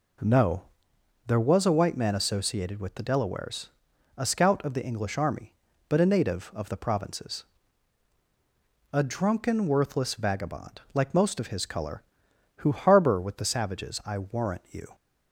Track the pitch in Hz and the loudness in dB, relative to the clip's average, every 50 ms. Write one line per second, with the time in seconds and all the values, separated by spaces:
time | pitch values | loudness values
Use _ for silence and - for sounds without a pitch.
0 | _ _ _ _ - 107 120 135 117 87 85 95 - - _ _ _ _ _ _ | _ _ _ _ 2 4 6 6 6 4 0 -4 -8 -18 _ _ _ _ _ _
1 | _ _ _ _ _ 117 117 117 113 127 170 196 190 202 156 156 170 175 - 131 | _ _ _ _ _ 0 0 2 4 4 4 4 4 4 4 4 2 2 2 0
2 | 117 104 101 98 - - 107 101 95 - - 104 92 90 101 101 95 95 _ - | 0 0 0 0 -2 -2 -2 -2 -4 -4 -4 -4 -4 -4 -6 -6 -8 -8 _ -8
3 | 104 - 131 139 117 90 - - 50 - - - - - _ _ _ _ _ _ | -4 -2 0 0 0 -2 -4 -6 -8 -8 -10 -12 -14 -16 _ _ _ _ _ _
4 | _ _ _ - 135 - - - 170 196 196 - - 147 123 127 - 120 117 107 | _ _ _ -6 -4 -4 2 4 4 4 4 2 -2 -6 -6 -4 -6 -4 -4 -4
5 | 107 104 - 139 151 147 107 - 107 - _ _ _ _ _ _ _ _ 151 156 | -4 -4 -2 -2 0 0 -2 -4 -10 -16 _ _ _ _ _ _ _ _ 2 4
6 | 175 190 202 190 139 95 90 87 - - - 107 104 - 110 - - 123 107 98 | 4 4 4 4 2 2 0 -4 -6 -10 -10 -10 -6 -6 -6 -4 -2 -2 -2 -2
7 | - - - - - - - - - _ _ _ _ _ _ _ _ _ _ _ | -2 -6 -12 -12 -10 -10 -12 -14 -14 _ _ _ _ _ _ _ _ _ _ _
8 | _ _ _ _ _ _ _ _ _ _ _ _ _ _ _ _ _ _ - 143 | _ _ _ _ _ _ _ _ _ _ _ _ _ _ _ _ _ _ 0 0
9 | 143 127 - - 185 202 220 214 - 247 226 220 208 156 139 139 143 - - 139 | 0 0 -2 0 0 0 0 0 0 0 0 0 0 2 2 2 2 2 0 -4
10 | 127 - - - 107 101 98 95 87 - - - 50 - - - - _ - 135 | -4 -4 -4 -2 0 0 0 -2 -4 -8 -10 -12 -14 -16 -20 -20 -20 _ 0 0
11 | 135 - - 175 202 202 - - 117 - 110 92 - - - 87 78 73 80 98 | 0 2 2 2 2 2 -2 -6 -8 -6 -6 -6 -6 -4 -4 -6 -4 -4 -8 -12
12 | _ _ _ _ _ _ _ _ _ _ _ - - 151 143 - - 185 196 202 | _ _ _ _ _ _ _ _ _ _ _ -2 -2 -2 -2 2 6 8 8 8
13 | 170 139 101 90 90 101 - - - - - 120 110 95 95 - - - - - | 8 6 2 2 0 -6 -6 -4 -6 -4 -2 -2 -2 -2 -4 -8 -8 -10 -10 -10
14 | - 107 107 101 95 95 - 117 117 101 87 - _ _ - 87 - - - _ | -8 -6 -6 -6 -6 -6 -4 -4 -2 -2 -4 -6 _ _ -14 -14 -14 -14 -18 _
15 | _ _ _ _ _ _ | _ _ _ _ _ _